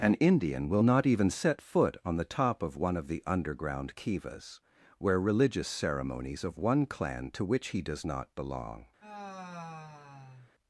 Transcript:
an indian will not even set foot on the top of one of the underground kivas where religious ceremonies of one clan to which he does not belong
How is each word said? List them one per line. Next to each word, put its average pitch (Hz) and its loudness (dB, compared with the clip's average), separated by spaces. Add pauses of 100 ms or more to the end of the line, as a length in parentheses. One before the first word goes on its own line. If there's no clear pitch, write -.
an 104 6
indian 85 4
will 101 4
not 123 6
even 107 6
set - 0
foot - 2
on 85 0
the 82 -2
top 123 0
of 71 -4
one 90 0
of 73 -6
the 80 -2
underground 73 -4
kivas - -6 (380)
where 92 2
religious 104 2
ceremonies 67 -4
of 87 -6
one 135 2
clan 65 -6
to - -4
which 117 -2
he 90 -4
does 76 -6
not 67 -6
belong 60 -8 (1800)